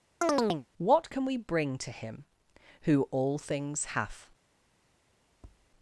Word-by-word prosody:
What 275 - +5
can 270 -1 -3
we 265 -1 -1
bring 160 - -1
to 125 - -7
him 115 +5 -12 0.6
who 145 -4 +4
all 135 +2 0
things 145 0 -3
hath 105 -4 -4
145 Hz, 105 wpm, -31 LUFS, 135-175 Hz, 0.6 s, What